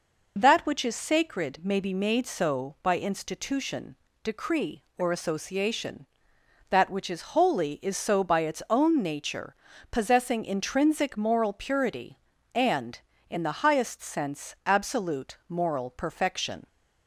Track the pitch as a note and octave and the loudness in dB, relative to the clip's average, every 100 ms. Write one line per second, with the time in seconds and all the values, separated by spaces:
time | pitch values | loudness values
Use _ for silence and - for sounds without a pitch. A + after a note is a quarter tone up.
0 | _ _ _ G3+ B3+ D#4+ - C#4+ A#3+ - | _ _ _ 4 6 6 4 -2 -4 -6
1 | - D#4 E4 - D3 - F3+ G3 G3 F#3 | 0 0 0 -4 -6 -4 -2 0 0 -2
2 | G#3 A#3 B3 - E3+ C3 C3+ - F#3 F3 | 0 0 -2 -2 0 0 -4 -4 -2 0
3 | G3 F#3+ - F#3 - C#4 - C3 - B2+ | -2 -6 -8 -10 -4 -4 -4 -8 -10 -20
4 | _ _ - - - D#4+ E3 - _ - | _ _ -8 -6 -2 -2 -2 -8 _ -4
5 | F3+ F3 - D#3 - F#3+ G3+ A3 - - | -2 0 -2 -4 -4 -2 -2 -4 -8 -12
6 | - _ _ _ _ _ _ F#3+ F#3 F#3+ | -20 _ _ _ _ _ _ 4 4 0
7 | - E3+ - D4+ F#4 B3 D3 D3 G3 F#3+ | -6 -8 -2 4 4 4 -2 -2 -4 -4
8 | - G3 F#3 E3 D#3+ - - A#3 D#4 D#4+ | 0 0 4 2 2 -6 0 4 4 4
9 | F3 D3 - A#2 - _ _ - - - | 0 -4 -6 -8 -12 _ _ -20 -4 -4
10 | G3 B3 - A3+ - G3 - C4+ D4+ D4+ | 4 2 4 -4 -2 -4 0 4 4 4
11 | C#4+ G#3+ G#3+ A#3 A3 G3+ - C#4 B3 B2 | -2 -2 0 2 0 -2 -2 0 0 -4
12 | A2+ - _ _ _ A#3 B3+ D3+ A#2 - | -12 -18 _ _ _ 0 2 2 -4 -14
13 | _ _ _ F3 D#3+ D3+ D4+ C#4 A#3 - | _ _ _ -4 -4 2 4 4 0 -6
14 | - - C#3+ C#3+ - - - G3+ G3 B3+ | -8 -4 -4 -6 -14 -6 2 2 2 -4
15 | F3+ C#3 C3+ - _ F3 E3+ C#3+ B2 - | -2 -4 -6 -18 _ -2 0 -2 -4 -6
16 | E3 - F#3 - - F2 - _ _ _ | -8 -2 -2 -2 -6 -8 -14 _ _ _